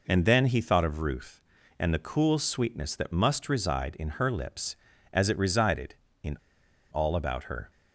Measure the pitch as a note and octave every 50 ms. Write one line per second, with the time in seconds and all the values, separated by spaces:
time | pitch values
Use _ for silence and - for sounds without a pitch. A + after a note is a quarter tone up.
0 | _ - F#2+ F2+ E2+ A2+ A#2+ B2+ C3+ B2+ A#2+ A#2 A2 - F#2+ F2 E2+ D#2 D2+ D#2
1 | D#2 D2 C2 B1 - - - _ _ _ _ _ _ _ _ _ E2+ F2 D#2+ D#2+
2 | - - - D3 D#3 D#3 D#3 D3+ - - - - A#2+ A#2 - - - - - -
3 | - - E2 F2 G#2 C3+ C#3+ - - - C#3+ A#2 F#2+ F2+ C#2 C2+ B1+ C#2+ - -
4 | D#2 D2+ - - B2+ C3 A#2+ E2 B1+ - _ - - - - _ _ _ _ _
5 | _ _ - F#2 G2 G2+ G#2+ - G2 F#2+ F2 A#2 A2 G#2 E2 B1+ C2+ - - _
6 | _ _ _ _ - D#2 D2 - _ _ _ _ _ _ _ _ _ _ - D2
7 | D#2 D#2 E2 F2 C#2 C#2 B1+ C2 - - C2+ A1+ G#1+ - _ _ _ _